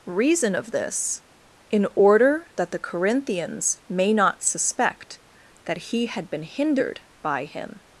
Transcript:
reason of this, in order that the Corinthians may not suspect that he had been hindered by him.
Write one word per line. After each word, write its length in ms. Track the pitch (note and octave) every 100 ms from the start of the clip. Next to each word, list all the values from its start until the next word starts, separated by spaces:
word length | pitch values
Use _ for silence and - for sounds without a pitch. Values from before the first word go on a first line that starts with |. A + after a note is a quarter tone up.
reason 500 | - F3+ C4+ E4 G#3+
of 160 | F3+ -
this, 500 | - - - - - - - - _ _
in 180 | G#3+ G3
order 520 | - G3+ G#3+ C4 D#4 E4+
that 160 | - F3
the 80 | F3
Corinthians 1000 | - F3 F#3+ B3+ C4+ F3+ D#3 D3+ - - -
may 260 | F3+ G3
not 300 | A3 F#3 -
suspect 760 | - E3+ - - A#3+ - - - - - - -
that 120 | - E3+
he 300 | - A3+ A#3
had 220 | - E3
been 140 | -
hindered 580 | D#3 - D4+ C4+ - - - -
by 240 | D3+ C#3
him. 360 | D3 - - - _ -